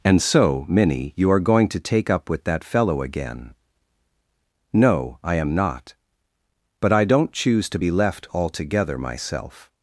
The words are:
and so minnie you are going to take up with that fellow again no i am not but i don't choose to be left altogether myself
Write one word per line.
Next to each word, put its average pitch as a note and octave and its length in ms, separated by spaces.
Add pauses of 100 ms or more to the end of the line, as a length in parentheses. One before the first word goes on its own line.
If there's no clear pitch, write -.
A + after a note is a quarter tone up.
and F#2+ 180
so C#2 460
minnie D2+ 480
you F#2 160
are G2 80
going A2 300
to F#2 100
take A2 300
up F#2 200
with D#2+ 160
that E2 180
fellow F#2+ 380
again A#1+ 520 (1200)
no E2+ 500
i E2+ 120
am D2+ 180
not E2 400 (880)
but G2+ 120
i G#2+ 140
don't C3+ 260
choose A2+ 380
to F#2 100
be F2 140
left F#2+ 420
altogether E2+ 640
myself - 720 (140)